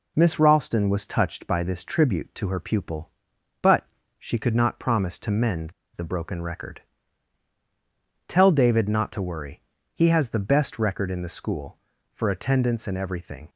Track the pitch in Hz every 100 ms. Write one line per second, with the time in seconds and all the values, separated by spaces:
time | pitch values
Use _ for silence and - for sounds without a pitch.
0 | _ - 165 - 151 151 - 113 101 101
1 | - - 92 - - 87 87 90 - -
2 | 143 90 - - 95 92 - 104 - 78
3 | 78 _ _ _ _ _ 190 170 _ _
4 | _ _ - 117 120 113 120 - - 113
5 | 92 - - 104 117 85 80 - _ -
6 | 82 87 82 87 85 80 - - _ _
7 | _ _ _ _ _ _ _ _ _ _
8 | _ _ - 185 190 139 123 113 104 107
9 | 107 - 90 82 71 71 _ _ _ _
10 | 170 165 131 110 98 139 143 - 107 -
11 | 92 90 87 - - 82 69 - _ _
12 | _ _ 104 95 - 135 123 117 - 95
13 | 92 90 - 69 73